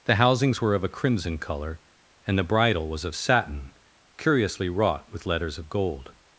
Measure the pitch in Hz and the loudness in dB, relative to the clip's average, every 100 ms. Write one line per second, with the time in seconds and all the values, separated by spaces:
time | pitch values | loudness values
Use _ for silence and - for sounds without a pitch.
0 | - 104 123 127 135 117 110 101 92 - | 2 4 4 4 2 2 2 2 0 -2
1 | 135 110 85 80 - 76 76 80 _ _ | 0 0 -2 -6 -4 -6 -6 -10 _ _
2 | _ _ - 98 85 110 117 90 78 80 | _ _ -2 0 2 2 4 2 -2 -4
3 | 85 - - 123 76 71 65 - _ _ | -6 -4 2 2 2 -10 -12 -18 _ _
4 | _ - 160 139 98 - 92 90 104 73 | _ -4 0 2 2 -2 -4 2 0 0
5 | - 101 92 85 82 73 78 101 95 69 | -8 -8 -2 -2 -2 -6 -6 -2 -2 -4
6 | 64 - _ | -12 -20 _